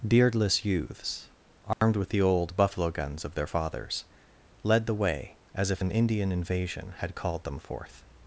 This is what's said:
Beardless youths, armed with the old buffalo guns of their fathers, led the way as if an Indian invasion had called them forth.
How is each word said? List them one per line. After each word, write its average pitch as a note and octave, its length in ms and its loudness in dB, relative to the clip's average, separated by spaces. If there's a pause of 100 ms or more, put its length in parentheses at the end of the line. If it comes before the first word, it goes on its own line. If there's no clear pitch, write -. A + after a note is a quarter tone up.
Beardless A2+ 580 4
youths, - 640 -4 (340)
armed A2 320 2
with G2 140 0
the G2+ 120 2
old F2+ 340 2
buffalo F#2 340 2
guns D2+ 340 -6
of - 120 -8
their D2+ 100 -2
fathers, D#2 640 -4 (580)
led A2 220 4
the A2+ 80 0
way F2 460 -2 (140)
as G2 180 0
if F#2 120 0
an F#2 80 0
Indian G#2+ 420 2
invasion F2+ 680 -2
had F2 180 -6
called E2 300 -4
them C#2+ 120 -6
forth. - 460 -12 (240)